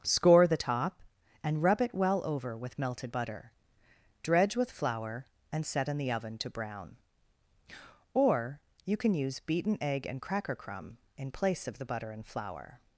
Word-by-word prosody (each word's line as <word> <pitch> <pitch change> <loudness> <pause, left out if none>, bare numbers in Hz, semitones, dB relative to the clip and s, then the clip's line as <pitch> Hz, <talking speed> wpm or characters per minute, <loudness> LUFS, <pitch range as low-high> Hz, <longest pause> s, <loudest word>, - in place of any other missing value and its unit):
Score 175 0 +9
the 160 -2 +2
top, 125 +7 -2 0.4
and 155 -1 -1
rub 195 +7 +5
it 245 -1 +1
well 190 0 +2
over 130 -7 -4
with 125 +4 -10
melted 125 -2 -4
butter; 120 -4 -6 0.7
dredge 180 +6 +4
with 250 0 0
flour 115 -3 -4 0.3
and 155 +1 -3
set 145 -1 -1
in 145 - -2
the 135 -3 -2
oven 110 -1 -4
to - - -4
brown. 105 -4 -9 1.2
Or, 150 - +3 0.2
you 205 +3 0
can 230 -2 +2
use 135 -5 -2
beaten 175 +6 -1
egg 140 -2 -2
and 130 +1 -7
cracker 195 -6 -3
crumb 100 +2 -12 0.2
in 135 -1 -8
place 190 +2 -1
of - - -8
the 135 - -7
butter 115 -2 -6
and 110 0 -12
flour. - - -9
140 Hz, 170 wpm, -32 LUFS, 120-180 Hz, 1.2 s, Score